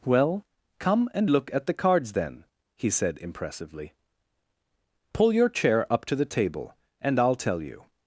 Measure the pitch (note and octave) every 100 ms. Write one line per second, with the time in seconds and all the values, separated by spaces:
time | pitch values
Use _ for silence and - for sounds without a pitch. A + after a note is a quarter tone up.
0 | B2+ B2 D3 G3 - _ _ _ F3+ A3
1 | A#3+ F#3 G3+ C#3+ C#3 C3+ - E3 F#3 F3+
2 | A#2 G2+ D#2 B1 - _ _ _ A2+ -
3 | F#2 D#2 F2 - D#2 - D#2+ D#2 D2+ _
4 | _ _ _ _ _ _ _ _ _ _
5 | _ - A3+ A3 A#3+ - C3 A2 - A#2
6 | - C#3 C#3+ - F#2 D2+ A#1+ _ _ _
7 | C3+ B2+ B2 B2+ A#2 F2 D2 A1 - _